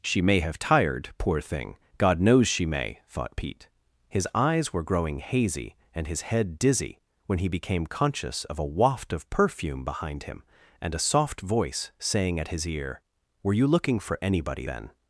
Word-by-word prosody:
"She 95 - +1
may 95 +1 +6
have 80 -2 -4
tired, - - +3
poor - - +1
thing; - - -7 0.2
God 90 -3 +5
knows 115 +4 +8
she 90 - +2
may," 75 -5 -3
thought - - -7
Pete. - - -9 0.4
His - - 0
eyes 160 0 +2
were 85 -3 -2
growing 80 -4 -1
hazy 120 - -1 0.2
and 80 -2 -5
his 80 -2 -3
head 110 -7 -1
dizzy, 130 - +2 0.3
when 95 - 0
he 95 - 0
became 90 -1 -2
conscious 145 - -2
of 75 - -9
a 75 - -2
waft 110 - +2
of - - -6
perfume 80 - 0
behind 75 -3 -6
him, - - -12 0.4
and 85 0 -4
a 80 - +2
soft 145 -1 +2
voice 105 +2 -1
saying 90 -4 +1
at 75 - -5
his 85 -1 -4
ear, 70 -5 -6 0.4
"Were 100 - +2
you 125 +6 +4
looking 140 -7 +3
for 95 - -4
anybody, 95 -4 -2
then?" - - -8
90 Hz, 185 wpm, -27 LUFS, 80-115 Hz, 0.4 s, knows